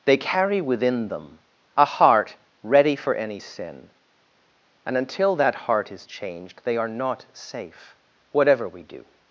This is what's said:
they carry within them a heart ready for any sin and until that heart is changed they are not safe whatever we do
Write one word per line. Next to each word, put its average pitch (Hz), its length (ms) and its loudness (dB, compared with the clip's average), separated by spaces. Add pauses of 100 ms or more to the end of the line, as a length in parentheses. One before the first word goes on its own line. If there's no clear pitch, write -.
they 139 120 6
carry 190 440 -2
within 123 480 -2
them 78 320 -12 (360)
a 143 100 6
heart 120 500 4 (280)
ready 143 320 4
for 135 180 -4
any 107 260 -6
sin 82 520 -14 (960)
and 127 120 -6
until 185 400 0
that 135 180 2
heart 107 360 -4
is 98 160 -16
changed 92 580 -14
they 120 120 -2
are 113 120 -4
not 123 440 -6
safe - 640 -16 (340)
whatever 135 380 4
we 87 140 -14
do 64 240 -18 (240)